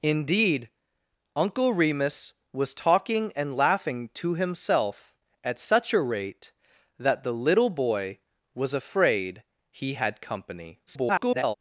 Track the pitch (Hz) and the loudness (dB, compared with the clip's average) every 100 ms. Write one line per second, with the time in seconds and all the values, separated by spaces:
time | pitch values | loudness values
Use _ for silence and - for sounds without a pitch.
0 | 151 151 143 202 214 139 117 _ _ _ | 0 0 0 2 2 0 -4 _ _ _
1 | _ _ _ 143 196 254 254 190 156 143 | _ _ _ -2 -2 2 0 4 2 2
2 | 139 - - _ _ 131 139 - 170 185 | 0 0 -4 _ _ -4 -4 0 2 2
3 | - 220 220 - 147 131 147 190 - 123 | 2 -4 -2 -4 -4 2 2 2 -2 -6
4 | 120 - 170 170 185 175 - 160 104 - | -8 -6 -4 -2 -2 -2 0 2 0 -6
5 | - _ _ _ 123 120 - 220 - 208 | -20 _ _ _ -6 -4 2 2 4 0
6 | 127 110 98 - - _ _ _ _ _ | 0 -2 -6 -10 -20 _ _ _ _ _
7 | 127 120 127 117 131 190 240 151 123 104 | 0 0 -2 0 2 4 2 0 0 0
8 | 95 101 _ _ _ 123 131 135 - 196 | -2 -8 _ _ _ -6 -4 -4 -4 2
9 | 165 104 92 101 _ _ _ - 135 123 | 4 4 -2 -10 _ _ _ -8 -8 -2
10 | 110 104 - 104 - 87 82 - - - | -4 -4 -8 -8 -8 -12 -14 -16 -14 -4
11 | 123 - 247 247 127 104 | 0 0 0 0 -2 -2